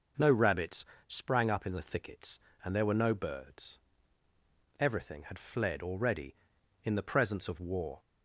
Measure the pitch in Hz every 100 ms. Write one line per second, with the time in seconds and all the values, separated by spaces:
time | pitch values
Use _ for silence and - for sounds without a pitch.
0 | _ - 147 117 113 90 82 - - -
1 | _ - - 127 113 104 98 90 - 90
2 | - - - - _ _ 92 98 107 107
3 | 113 104 82 69 65 - - - _ _
4 | _ _ _ _ _ _ _ - 143 107
5 | - 73 - - - 120 101 76 87 95
6 | 120 90 67 - _ _ _ _ 117 101
7 | - 143 113 101 - 85 87 92 78 67
8 | _ _